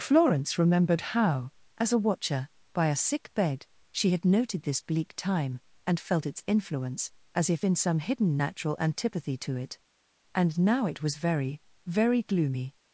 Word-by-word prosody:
Florence 270 - +4
remembered 170 0 +4
how, 155 - +1 0.3
as 230 +1 +1
a - - +6
watcher, 170 - -1 0.2
by 170 -3 +2
a 150 - +1
sick 290 - 0
bed, 160 - -1 0.2
she 200 - +2
had 180 0 0
noted 195 -2 +3
this 140 -2 -1
bleak 160 -1 -3
time, 150 -10 -2 0.2
and 180 -2 +1
felt 170 -3 -1
its 145 - -6
influence, 145 -12 -1 0.2
as 175 -1 +2
if 175 +3 0
in 185 -2 +3
some 170 -1 +2
hidden 210 - +1
natural 150 +2 -2
antipathy 160 - -2
to 135 0 -5
it; 125 +1 -7 0.6
and 175 -3 +2
now 220 +7 +4
it 155 -3 -5
was 150 -1 -1
very, 150 -3 -1 0.2
very 230 +7 +3
gloomy. 140 -9 -1
170 Hz, 165 wpm, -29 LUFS, 145-200 Hz, 0.6 s, a